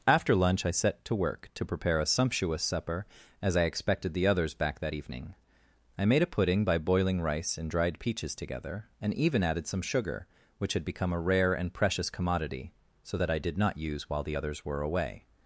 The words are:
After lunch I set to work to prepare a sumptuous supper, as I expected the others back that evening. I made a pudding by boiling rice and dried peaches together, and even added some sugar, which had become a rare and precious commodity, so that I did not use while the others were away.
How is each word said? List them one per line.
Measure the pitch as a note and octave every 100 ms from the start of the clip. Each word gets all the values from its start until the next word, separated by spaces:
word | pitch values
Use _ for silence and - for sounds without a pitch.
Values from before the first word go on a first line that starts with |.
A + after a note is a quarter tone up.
| -
After | D#3+ -
lunch | G#2 F2+ F#2
I | F2
set | - G#2 -
to | -
work | G#2+ E2 - -
to | -
prepare | F2+ D#2+ F2 D#2+
a | D#2
sumptuous | - B2+ - F2+ D#2+
supper, | - E2+ - E2+ G#2 - - _
as | G2+
I | F2
expected | E2+ - - F#2+ F#2
the | E2+
others | F#2 F#2 D#2
back | - D2+ -
that | D#2
evening. | D2+ C#2+ B1+ C#2 - _ _ _ _ _ -
I | G2+
made | C#3
a | F3
pudding | - F2+ F#2+
by | G2 E2+
boiling | D#2+ F#2 F#2+ F#2
rice | E2 D2+ F#2 -
and | D#2+
dried | E2+ F2 D#2+
peaches | A#2+ A2 D2
together, | - E2 B1 C#2+ F#2+ - _
and | G#2
even | - D#3+ C3+
added | E2+ D#2+ D#2+
some | F#2+
sugar, | - C3 F#2+ A1+ - _ _ _
which | G2+
had | G2 D2+
become | - F2+
a | E2+
rare | E2+ F#2 F#2
and | F2 F2+
precious | - G2+ - F2
commodity, | - F2 F2 D2+ C2 D2 _ _ _
so | - F2+
that | E2+
I | D#2+
did | E2+ D#2+
not | G#2 -
use | D#2 D2 -
while | D2
the | D2
others | D2 D2+ D2+ D2
were | C#2+
away. | D2 F2 C#2 G1+ _ _